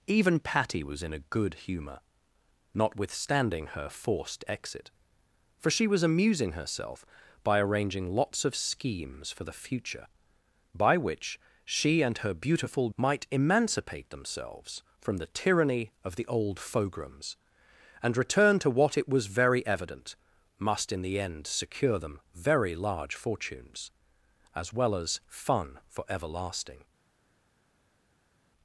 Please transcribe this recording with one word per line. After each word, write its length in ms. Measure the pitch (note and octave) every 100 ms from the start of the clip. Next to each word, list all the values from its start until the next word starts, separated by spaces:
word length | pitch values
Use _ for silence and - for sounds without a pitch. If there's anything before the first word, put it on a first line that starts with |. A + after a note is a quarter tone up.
| -
Even 320 | G#3+ F#3 E3
Patty 440 | - - C3 F2+
was 200 | C#2+ D2
in 100 | E2
a 60 | D#2
good 340 | - A2+ G2+
humour, 460 | - - F2+ C#2+ C#2 _ _ _ _ _ _ _
notwithstanding 920 | G#2 A2 - G2+ - - C#3+ A#2 E2 D2+
her 200 | - C#2+
forced 560 | - - F2 - - -
exit, 420 | G#2 - - - _ _ _ _ _ _ _
for 100 | D#3+
she 160 | -
was 160 | A3 G3
amusing 520 | E3 E3 G#3+ F3+ G2+
herself 520 | D#2+ D2+ - G#1+ - - - - _
by 160 | - G#2
arranging 560 | G2+ G#2 G2+ F#2+ F2+
lots 280 | G2+ C#3 -
of 120 | C#3+
schemes 760 | - - - C3+ F#2 C#2+ C2+ C#2+
for 120 | -
the 100 | E2+
future, 540 | - - B2+ - - - _ _ _ _ _ _
by 240 | - G#2 F3
which 420 | G#2+ D#2 - - _ _
she 380 | - - D3+ D#3+
and 180 | C3 A2
her 140 | G#2
beautiful 560 | E2+ C3+ E3 - - B2 G#2
Might 300 | C3 C#3+ -
emancipate 800 | C3+ C#3+ G#3 A3+ - - D2 -
themselves 720 | C#2+ C2+ - A#1 - - - _ _
from 180 | - F#2+
the 120 | -
tyranny 640 | - F#3 F3+ D3 B2 A2+ _
of 120 | - F#2
the" 100 | -
old 320 | A#2+ G#2 F#2
fogrums," 760 | - A#2 G2 - C#2+ C#2 - - _ _ _ - - -
and 140 | A#2+ A#2+
return 420 | B2 - G#3 G3+
to 120 | D3
what 280 | A#2+ D3 -
it 100 | C#3
was 180 | C3+ G2+
very 380 | G2+ B2+ B2
evident 500 | G#2+ G2 F2+ C2 - - _ _ _ _
must 340 | G2+ G#2 -
in 80 | G2
the 180 | F#2 G2
end 280 | G2 D#2 D2+
secure 520 | - - - C#3 G2+
them 220 | D#2 C#2+ _
very 400 | E2+ F2+ D3+ G2
large 400 | E2 G#2 F2 C#2+
fortunes, 760 | - B2 G2+ - B1+ B1+ - - _ _ _ _ _ _
as 200 | - E2+
well 200 | A2 B2
as 260 | G2 E2 - _
fun 520 | - - A#2+ C#2+ C#2 _
for 160 | - -
everlasting. 760 | F#2+ E2 E2 F2+ - - C#2 - _ _ _ _ _ _ _ _ _ _ _ _ _ _ _ _ _